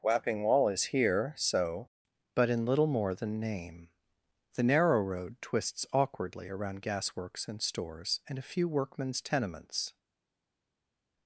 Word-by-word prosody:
Wapping 110 -2 +2
Wall 110 +6 +6
is 95 -2 +2
here, 135 +3 +2
so, 85 -2 +1 0.5
but 120 -1 +4
in 115 -1 +1
little 135 +5 +4
more 110 -10 +1
than 110 +3 -4
name. 85 -6 -7 0.7
The 125 - 0
narrow 150 +3 +6
road 90 -3 -4
twists - - -2
awkwardly 95 -10 0
around 95 0 -6
gasworks 95 -3 -4
and 110 -1 -9
stores 80 0 -1
and 135 -2 -6
a 130 - -9
few 175 -2 0
workmen's 135 -3 -2
tenements. 105 - -2
110 Hz, 135 wpm, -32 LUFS, 95-135 Hz, 0.7 s, Wall